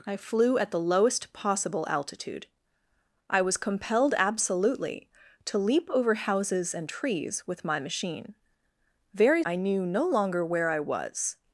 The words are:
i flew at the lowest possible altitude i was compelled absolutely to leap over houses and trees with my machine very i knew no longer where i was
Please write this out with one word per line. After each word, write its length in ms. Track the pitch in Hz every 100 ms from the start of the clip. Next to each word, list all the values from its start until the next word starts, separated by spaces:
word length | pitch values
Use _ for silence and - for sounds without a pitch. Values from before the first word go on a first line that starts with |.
i 120 | - -
flew 400 | - 220 240 254
at 140 | 202
the 80 | 170
lowest 540 | 170 180 233 - -
possible 520 | - 208 196 175 165 160
altitude 600 | 151 143 - - - - _ _ _ _ _ _ _ _
i 120 | 196
was 160 | 190 185
compelled 560 | - 196 - 226 285 214
absolutely 920 | 190 220 - 180 208 269 - - _ _ - _
to 120 | - 208
leap 320 | 196 302 -
over 260 | 262 233
houses 580 | 214 - 196 196 185 175
and 140 | 170 156
trees 560 | - 285 175 - - -
with 180 | 175
my 140 | 175 151
machine 560 | - - 185 156 - - _ _ _ _ _ _ _
very 300 | 196 226 330
i 100 | 311
knew 300 | 175 190 196
no 220 | 180 190 349
longer 380 | 247 196 175
where 240 | 170 170 165
i 100 | 156
was 580 | 143 113 60 - - - _